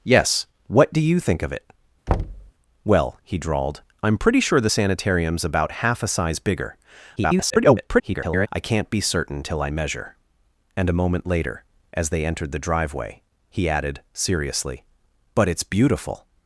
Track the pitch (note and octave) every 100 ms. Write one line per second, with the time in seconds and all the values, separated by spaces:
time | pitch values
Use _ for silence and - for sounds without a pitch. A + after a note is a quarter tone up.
0 | - A#2+ - - - _ - G2+ D3+ D#3
1 | D#3 F3 - E2+ D2 C2+ _ - _ _
2 | - - - - - _ _ _ G#2 F#2
3 | B1+ - - F2+ D#2+ C#2+ C2+ D2 _ _
4 | G#2+ G#2+ A3+ C4 - D3+ A2 - G2+ F#2
5 | G#2 F2+ E2 E2+ E2+ D#2+ D#2 - A#2 A#2+
6 | G#2+ - E2 D#2 G#2 F2 A1+ - _ -
7 | - - F2 F3+ - A3+ D3+ A2+ - A#3+
8 | - E2 E2 F2+ G2+ F2 - A2 - G#2+
9 | - F2 C#2 C#2+ C#2 D#2+ C#2+ D#2 D2 A#1+
10 | - _ _ _ _ _ _ - F2 E2+
11 | F2+ F2 F2+ F2 D2 G#1+ _ _ _ -
12 | D#2 E2+ D#2 D#2+ D#2 D2+ E2+ E2 D#2+ C#2+
13 | A1 - _ _ _ - E2+ D2+ C#2+ C#2+
14 | _ - - F2 C#2 - C#2 B1 _ _
15 | _ _ _ - F#2+ E2 - F#2 C3+ F#2+
16 | - - _ _